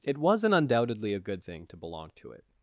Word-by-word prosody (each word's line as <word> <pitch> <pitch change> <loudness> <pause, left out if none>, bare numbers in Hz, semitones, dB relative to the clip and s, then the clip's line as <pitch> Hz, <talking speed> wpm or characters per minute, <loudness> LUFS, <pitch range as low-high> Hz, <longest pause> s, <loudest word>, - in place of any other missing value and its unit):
It 140 0 -3
wasn't 205 +6 +3
undoubtedly 120 - 0
a 100 - -4
good 95 0 -9
thing 85 -2 -16
to 90 - -21
belong 80 -1 -13
to - - -19
it. - - -22
105 Hz, 230 wpm, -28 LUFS, 85-145 Hz, -, wasn't